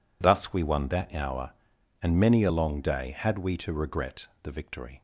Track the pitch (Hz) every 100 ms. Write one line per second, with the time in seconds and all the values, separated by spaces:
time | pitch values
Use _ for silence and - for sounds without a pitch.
0 | _ _ 90 98 - 95 76 73 69 90
1 | - 76 69 65 64 _ _ _ _ _
2 | 87 85 110 117 98 82 80 73 78 67
3 | 65 - 110 101 92 87 - 76 76 82
4 | 65 - - _ - 71 - - 62 65